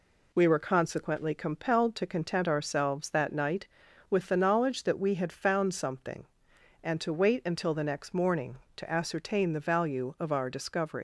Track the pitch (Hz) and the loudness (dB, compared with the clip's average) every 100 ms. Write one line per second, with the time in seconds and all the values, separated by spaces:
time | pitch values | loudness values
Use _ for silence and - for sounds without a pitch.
0 | _ _ _ - 175 156 - 185 165 - | _ _ _ 4 6 4 4 2 2 -2
1 | - 151 156 156 160 156 - 233 233 226 | -4 -2 -2 -2 -4 -4 2 2 2 0
2 | 175 175 156 190 175 147 - 147 143 139 | -4 -4 -2 -2 0 0 0 0 0 -2
3 | - 156 143 147 147 190 - _ - - | -2 0 0 0 -2 -2 -6 _ -20 -20
4 | _ 190 - 180 190 220 254 247 - - | _ 0 2 2 4 4 2 0 -2 0
5 | 196 180 175 - 196 196 190 185 139 131 | 0 0 -2 0 0 2 0 -2 -6 -6
6 | - - - _ _ _ _ _ 165 160 | -10 -12 -14 _ _ _ _ _ -4 -4
7 | - 160 202 247 175 170 170 151 151 143 | -2 2 4 4 -2 -2 0 0 -2 -4
8 | - 180 180 170 123 127 - - - 165 | -4 0 2 0 -4 -12 -18 -14 -4 -4
9 | 160 160 - 208 180 151 160 170 165 131 | -2 -6 -2 0 0 0 0 0 2 -2
10 | 127 - 156 143 127 135 - 175 160 131 | -4 -6 -2 -2 -2 -6 -6 -4 -4 -4